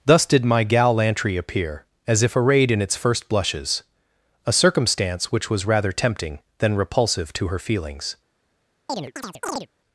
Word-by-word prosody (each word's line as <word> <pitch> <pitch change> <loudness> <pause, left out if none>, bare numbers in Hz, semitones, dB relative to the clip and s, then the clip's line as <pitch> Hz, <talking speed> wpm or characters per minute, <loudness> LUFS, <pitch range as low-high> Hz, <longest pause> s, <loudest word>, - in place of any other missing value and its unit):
Thus 155 +4 +7
did 140 -4 +4
my 115 -1 +3
gal 120 +2 +4
lantry 110 -3 0
appear 85 -4 -6 0.2
as 115 0 +3
if 125 - +1
arrayed 130 0 +4
in 110 -3 +1
its 100 -1 0
first 120 -2 -1
blushes; 100 -5 -1 0.6
a - - +1
circumstance 110 - +3
which 115 -1 -3
was 100 -2 -2
rather 105 -3 +1
tempting 90 - -3 0.2
than 110 -2 +1
repulsive 100 -4 0
to 100 - -4
her 95 0 -5
feelings. 85 -10 -5
110 Hz, 145 wpm, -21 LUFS, 95-120 Hz, 0.6 s, Thus